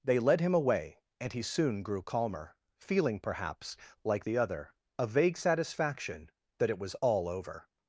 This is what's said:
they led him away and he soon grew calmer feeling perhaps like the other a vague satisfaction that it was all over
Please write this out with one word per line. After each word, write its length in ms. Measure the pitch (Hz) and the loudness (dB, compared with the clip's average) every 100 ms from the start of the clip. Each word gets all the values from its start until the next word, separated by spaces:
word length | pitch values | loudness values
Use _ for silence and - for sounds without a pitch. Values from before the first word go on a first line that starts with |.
they 160 | 131 127 | 2 4
led 220 | 120 165 | 4 4
him 120 | 180 | 4
away 460 | 175 135 101 76 - _ _ | 4 4 2 0 -14 _ _
and 140 | 123 | -8
he 80 | 123 | -6
soon 420 | 113 - 151 101 | -4 0 2 0
grew 180 | 98 98 | -4 -4
calmer 560 | - 120 117 82 78 _ _ _ | -2 -2 -2 -4 -10 _ _ _
feeling 400 | - 196 147 104 | -2 2 2 0
perhaps 580 | - - 85 - - - - _ | -4 -4 -4 -6 -14 -14 -20 _
like 220 | 107 104 | -2 0
the 140 | 113 117 | 0 0
other 360 | 110 82 76 _ _ - | 0 -2 -8 _ _ -4
a 80 | 117 | 0
vague 320 | 120 175 170 | 4 2 2
satisfaction 920 | 180 165 160 - 151 139 - 78 76 _ _ _ | 0 2 -2 -2 -4 -2 -8 -10 -14 _ _ _
that 120 | 110 | 0
it 100 | 98 | 0
was 160 | 98 - | -6 0
all 320 | 123 104 85 | 2 2 0
over 400 | 92 85 82 - _ | -4 -6 -12 -16 _